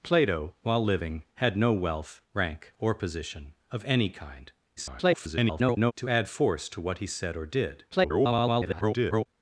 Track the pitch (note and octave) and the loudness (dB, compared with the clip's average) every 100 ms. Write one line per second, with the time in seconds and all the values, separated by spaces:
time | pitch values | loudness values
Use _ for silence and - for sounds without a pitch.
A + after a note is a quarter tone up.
0 | - E3+ B2 E2 D#2 _ A2+ A#2 G#2 F#2 | 4 4 4 2 -2 _ 0 2 2 2
1 | E2 D#2+ - - B2 G2 A#2+ G#2 F2 D#2 | 0 -6 -10 0 0 4 2 2 0 -2
2 | D#2+ - _ G2+ E2+ D#2 - _ A2 G#2 | -6 -16 _ -2 -2 -4 -16 _ -2 0
3 | F#2 D#2+ - - C#2+ - _ - C#3 B2+ | -4 -4 -8 -12 -14 -20 _ -8 0 2
4 | G2+ - D2 C2+ - _ _ - - - | 2 -2 -16 -16 -20 _ _ -14 -12 0
5 | F3+ E3+ - - A#2 D#2+ B2 G#2+ A#2 - | 2 2 0 2 2 2 2 4 0 0
6 | B2+ A#2 G2+ - C3+ D#2+ - - F2 F#2 | 0 0 0 0 0 0 -6 -6 -4 -4
7 | G2 - F2+ E2 D#2 C3+ F#2 D2 - - | -6 -6 -6 -6 -4 -4 -4 -6 -6 -2
8 | F#3 - C3 A#2 A#2+ A#2+ A#2 - G#2 G#2+ | 0 2 2 2 2 0 0 -2 0 0
9 | G#2 A2 G#2+ _ | 0 0 -2 _